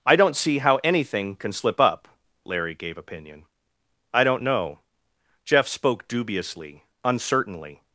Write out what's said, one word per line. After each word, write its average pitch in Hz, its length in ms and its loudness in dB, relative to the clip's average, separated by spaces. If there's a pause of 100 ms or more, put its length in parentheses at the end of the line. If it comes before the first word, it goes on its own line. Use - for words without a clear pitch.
"I 143 100 8
don't 175 200 4
see 147 240 0
how 135 240 2
anything 117 520 -2
can 104 160 -8
slip - 280 -2
up," 104 280 2 (380)
Larry 85 300 -6
gave 82 240 -12
opinion. 78 480 -16 (680)
"I 123 100 4
don't 131 200 0
know," 104 380 -2 (640)
Jeff 139 240 4
spoke - 400 -2
dubiously, 90 760 -6 (200)
uncertainly. 104 760 -4 (140)